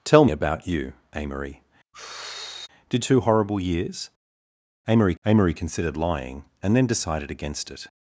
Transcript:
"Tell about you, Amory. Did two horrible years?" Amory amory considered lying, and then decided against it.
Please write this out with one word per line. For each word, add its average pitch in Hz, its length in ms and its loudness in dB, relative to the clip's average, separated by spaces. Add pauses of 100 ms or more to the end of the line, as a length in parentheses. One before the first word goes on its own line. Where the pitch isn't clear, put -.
"Tell 151 260 8
about 76 380 -4
you, 69 240 -4 (220)
Amory. 69 480 -8 (1300)
Did 123 160 0
two 123 220 4
horrible 104 400 2
years?" 90 500 -4 (800)
Amory 110 260 4 (120)
amory 104 280 4
considered 82 440 -6
lying, 71 480 -4 (180)
and 101 120 2
then 127 120 4
decided 78 440 -4
against 73 380 -10
it. - 200 -18 (180)